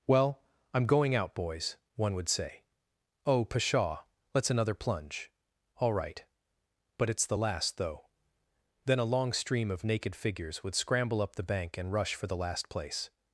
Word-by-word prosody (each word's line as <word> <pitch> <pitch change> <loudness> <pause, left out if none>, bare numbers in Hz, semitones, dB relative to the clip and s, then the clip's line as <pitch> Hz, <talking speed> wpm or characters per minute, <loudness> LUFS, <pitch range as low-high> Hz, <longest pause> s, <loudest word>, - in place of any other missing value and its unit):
"Well, 135 +1 +6 0.3
I'm 130 -1 +4
going 145 -1 +5
out, 120 - 0
boys," 80 -3 -3 0.2
one 105 -3 0
would 90 -2 -4
say. - - 0 0.6
"Oh, 130 -5 +5
pshaw! - - +1 0.3
let's 135 -2 +4
another 115 -4 +2
plunge." 75 -5 -4 0.5
"All - - +3
right. - - -4 0.7
But 120 - +2
it's 115 0 +3
the 105 - -1
last, 105 -5 0
though." - - -5 0.8
Then 130 -2 +5
a - - +3
long 125 +1 +1
stream 120 -6 +1
of 95 +2 -4
naked 110 -4 -1
figures 85 -7 -4
would 95 -1 -5
scramble 120 -4 +2
up 100 0 -3
the - - -4
bank 90 -2 -3
and 90 +1 -5
rush 105 -4 +1
for 105 - -6
the 95 - -3
last 90 -1 -3
place. - - -4
110 Hz, 170 wpm, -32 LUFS, 95-125 Hz, 0.8 s, Well